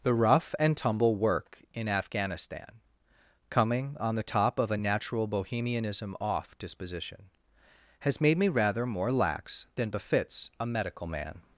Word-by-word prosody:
The 125 - +4
rough 115 +7 +5
and 155 0 +4
tumble 115 -4 +3
work 110 +2 0 0.2
in 115 -1 -4
Afghanistan, 100 -2 -2 0.9
coming 125 +5 +2
on 115 0 -1
the 110 - -1
top 105 -1 +2
of 115 -4 +1
a 105 - +1
natural 105 +2 0
Bohemianism 105 -1 -2
off - - -3
disposition, 90 +2 -8 0.8
has 140 +2 0
made 155 +1 +6
me 200 +2 +4
rather 115 - +2
more 110 0 -1
lax 130 -1 0
than - - -1
befits - - -1
a 115 - -3
medical 110 -6 -3
man. 80 -2 -7
110 Hz, 145 wpm, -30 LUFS, 100-120 Hz, 0.9 s, made